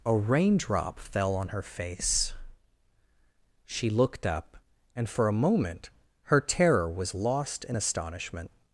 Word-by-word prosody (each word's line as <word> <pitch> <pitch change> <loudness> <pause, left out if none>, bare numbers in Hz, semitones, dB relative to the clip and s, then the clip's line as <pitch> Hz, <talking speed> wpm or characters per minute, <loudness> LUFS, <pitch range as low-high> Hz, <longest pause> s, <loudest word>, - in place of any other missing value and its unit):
A 115 -1 +3
raindrop 155 - +2
fell 95 -1 -2
on 95 0 -4
her - - -5
face. 90 +1 0 1.3
She 115 - -2
looked 125 +4 +1
up, - - -4 0.4
and 120 -2 -3
for 105 - +1
a 105 +2 +1
moment 95 - 0 0.3
her 145 -1 +5
terror 155 - +4
was 90 +3 -5
lost 125 +9 -2
in 120 - -4
astonishment. 85 -4 -4
110 Hz, 130 wpm, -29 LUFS, 95-135 Hz, 1.3 s, her